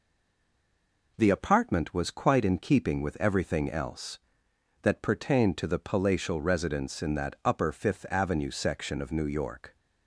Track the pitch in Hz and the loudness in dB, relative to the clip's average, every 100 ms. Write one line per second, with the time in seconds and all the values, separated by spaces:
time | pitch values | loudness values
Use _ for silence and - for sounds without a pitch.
0 | _ _ _ _ _ _ _ _ _ _ | _ _ _ _ _ _ _ _ _ _
1 | _ - 104 95 - 208 233 90 76 87 | _ 2 4 4 4 2 4 0 0 -2
2 | 85 - 151 135 104 92 - 135 - 71 | -4 0 2 4 2 0 2 2 2 -2
3 | 73 - 104 95 82 82 71 80 65 - | -4 -2 0 0 0 -2 -2 -4 -6 -8
4 | - - _ _ _ _ _ _ 107 - | -14 -14 _ _ _ _ _ _ -2 0
5 | - 104 - 135 107 78 85 85 - 104 | -2 -4 0 4 4 2 -2 -4 -2 0
6 | 98 92 - 82 80 87 82 71 67 - | 2 0 -2 -2 0 0 -2 -4 -6 -4
7 | 82 73 69 - - - 80 - 107 92 | -2 -2 -4 -4 -4 0 -2 0 -2 -2
8 | - 95 92 82 69 - 85 71 - 69 | -4 -2 0 -2 -2 -4 -4 -4 -6 -6
9 | 71 80 76 73 67 60 - _ _ _ | -4 -2 -2 -2 -6 -8 -20 _ _ _